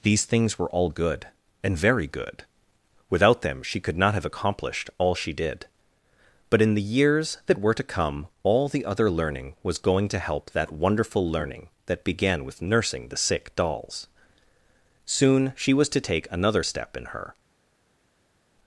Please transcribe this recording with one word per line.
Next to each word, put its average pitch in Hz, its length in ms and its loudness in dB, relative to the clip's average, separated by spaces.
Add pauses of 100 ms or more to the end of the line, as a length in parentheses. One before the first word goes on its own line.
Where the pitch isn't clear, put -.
These 107 220 2
things 117 320 2
were 87 120 -2
all 90 200 0
good, 82 380 -4 (360)
and 95 140 0
very 98 300 2
good; - 360 -10 (640)
without 101 320 4
them 67 200 -4
she - 180 -6
could 82 200 -4
not 101 160 4
have 82 100 -4
accomplished - 720 -4
all 90 160 2
she 85 200 -4
did; 76 340 -6 (840)
but 110 120 6
in 110 120 6
the 104 80 2
years 143 640 0
that 175 160 2
were 107 140 2
to - 80 -6
come 76 420 -2 (160)
all 123 260 2
the 139 160 -4
other 101 280 0
learning 73 500 -4
was 90 160 -4
going 98 300 2
to 98 120 -4
help 76 320 -6
that 78 220 -4
wonderful 95 560 2
learning 76 400 -6 (160)
that 87 180 -4
began 90 400 0
with 67 200 -10
nursing 85 460 -2
the - 80 -8
sick - 380 -2
dolls. - 520 -4 (1000)
Soon 135 500 2
she - 160 0
was 143 180 4
to 139 120 0
take 82 300 -2
another 95 320 2
step - 360 -6
in 62 100 -10
her - 280 -12 (1300)